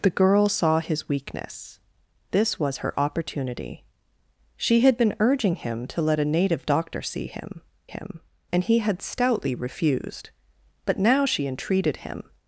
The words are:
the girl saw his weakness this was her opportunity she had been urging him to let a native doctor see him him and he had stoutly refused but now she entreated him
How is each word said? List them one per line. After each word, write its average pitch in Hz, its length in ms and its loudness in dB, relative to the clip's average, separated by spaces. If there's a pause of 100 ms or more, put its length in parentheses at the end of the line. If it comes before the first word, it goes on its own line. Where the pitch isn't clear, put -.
the 190 80 4
girl 202 400 4
saw 160 300 2
his 156 280 -4
weakness - 680 -8 (540)
this 214 280 0
was 139 180 0
her - 220 -4
opportunity 135 840 -4 (720)
she 233 240 2
had 262 160 6
been 220 220 2
urging 226 360 2
him 117 320 -4
to - 140 -4
let 156 180 2
a 151 60 2
native 165 400 0
doctor - 380 -2
see - 240 -8
him - 340 -10 (240)
him - 340 -10 (320)
and 180 120 2
he 226 160 4
had 208 200 -2
stoutly 247 540 0
refused - 760 -2 (540)
but - 140 0
now 247 260 4
she 151 240 0
entreated 165 520 -2
him - 300 -10 (180)